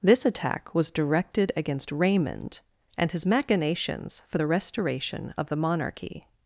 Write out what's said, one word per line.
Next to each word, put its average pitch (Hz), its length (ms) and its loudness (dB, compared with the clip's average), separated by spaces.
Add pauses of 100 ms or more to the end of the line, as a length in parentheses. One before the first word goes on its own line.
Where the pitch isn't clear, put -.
This 220 220 6
attack - 480 -2
was 165 160 2
directed 160 640 0
against 147 360 -4
Raymond 156 680 0 (360)
and 165 140 0
his 165 140 -4
machinations 185 1000 0
for - 120 -2
the 156 100 2
restoration 160 920 -2
of 151 120 -4
the 151 80 -2
monarchy. 160 680 -4 (200)